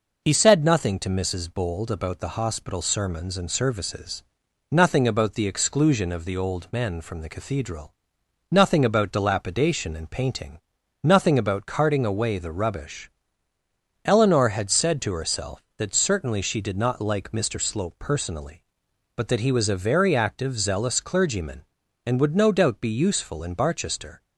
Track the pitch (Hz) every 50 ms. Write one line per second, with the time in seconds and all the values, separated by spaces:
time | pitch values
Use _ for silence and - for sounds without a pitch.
0 | _ _ _ _ _ 151 147 - - 220 214 165 143 160 170 160 - 113 95 92
1 | - 95 92 95 90 - - 92 85 85 - 95 90 87 85 92 113 110 110 90
2 | 95 90 90 - - 85 - - 113 113 107 - _ - 95 90 - - - 110
3 | 101 92 85 85 87 95 90 95 87 82 - - - 135 123 104 - - - -
4 | - - - - _ _ _ _ _ _ _ _ _ _ 135 165 180 170 - 151
5 | 127 120 107 117 110 104 - - 107 98 - - - - - 139 151 156 143 107
6 | 92 85 87 82 82 95 92 92 92 95 92 87 85 - - 120 123 107 87 82
7 | - - 90 82 80 - - 98 - - 135 143 120 101 85 78 78 - _ _
8 | _ _ _ _ _ _ _ _ _ _ 165 196 196 - - 156 131 113 104 110
9 | 104 101 - 104 98 101 98 92 - 92 90 110 143 170 160 - - 82 78 80
10 | 82 - - - 127 131 - - 78 71 73 - _ _ _ _ _ _ _ _
11 | - 151 190 190 - 185 147 127 107 104 98 98 - - - - 151 156 147 139
12 | 123 104 95 101 117 117 104 92 85 85 78 90 107 113 98 80 73 - - -
13 | - - _ _ _ _ _ _ _ _ _ _ _ _ _ _ _ _ _ _
14 | _ 160 190 226 220 202 175 143 127 110 101 117 104 98 - - - 165 165 139
15 | - 104 92 - - - - - 78 73 71 - _ _ _ _ 110 104 - -
16 | - - 196 196 - 127 110 101 95 - - 113 98 107 92 95 113 123 123 -
17 | 107 104 104 101 - - - 113 107 - - 104 - - - 107 92 85 _ _
18 | - - 147 139 - - 87 76 73 71 - - _ _ _ _ _ _ _ _
19 | _ _ _ - 113 - 123 110 113 135 131 123 107 104 101 92 87 107 135 175
20 | 196 196 156 123 110 104 _ - 139 135 127 113 101 101 95 98 117 127 - -
21 | - - - 185 190 156 113 95 82 71 67 69 - _ _ _ _ _ _ _
22 | _ 120 127 123 143 147 151 196 214 220 190 180 185 139 107 _ - 113 110 120
23 | 160 202 190 - - - 82 78 82 87 87 87 127 165 165 - - 85 - -
24 | - 76 - _ _ _ _